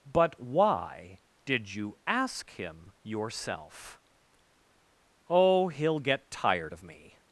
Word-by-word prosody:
"But 170 +4 +2
why 125 - 0 0.3
did 115 -8 -1
you 105 0 -8
ask 250 +7 -1
him 85 +3 -12
yourself?" 110 +1 -8 1.3
"Oh, 185 +1 +6
he'll 155 0 0
get 135 -1 -1
tired - - 0
of - - -16
me!" - - -21
135 Hz, 105 wpm, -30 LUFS, -, 1.3 s, Oh